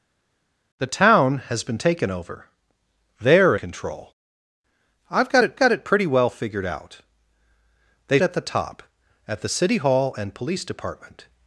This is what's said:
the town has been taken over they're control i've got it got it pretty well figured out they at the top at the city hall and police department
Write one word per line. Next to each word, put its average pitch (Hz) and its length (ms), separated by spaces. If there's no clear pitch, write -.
the 131 80
town 175 500
has 117 140
been 117 140
taken 165 320
over 90 380
they're 151 340
control - 600
i've 233 200
got 247 160
it - 140
got 254 160
it 185 140
pretty 196 220
well 127 220
figured 104 360
out - 360
they 139 140
at 175 120
the 170 80
top - 420
at 107 140
the 107 80
city 190 280
hall 135 380
and 101 200
police 156 300
department - 600